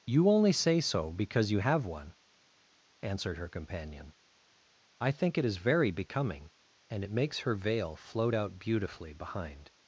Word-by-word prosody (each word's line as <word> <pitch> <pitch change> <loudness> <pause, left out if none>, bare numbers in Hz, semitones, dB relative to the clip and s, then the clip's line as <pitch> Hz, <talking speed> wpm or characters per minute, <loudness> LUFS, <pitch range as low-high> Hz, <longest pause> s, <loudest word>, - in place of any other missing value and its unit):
"You 155 +11 +6
only 210 -1 +7
say 165 -1 +4
so 80 - 0
because 105 +4 0
you 105 - +3
have 140 - +2
one," 75 -3 -10 0.9
answered 95 -3 -4
her 85 0 -8
companion. 75 -4 -10 0.9
"I 130 +3 +3
think 175 +5 0
it - - +2
is 105 -5 0
very 150 - +4
becoming, 95 - -4 0.4
and 105 -3 -6
it 100 +1 -7
makes 135 +7 0
her 120 -4 0
veil 105 -4 -2
float 115 +5 -1
out 100 -4 -2
beautifully 95 -6 -3
behind." 75 -3 -10
100 Hz, 160 wpm, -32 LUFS, 85-130 Hz, 0.9 s, only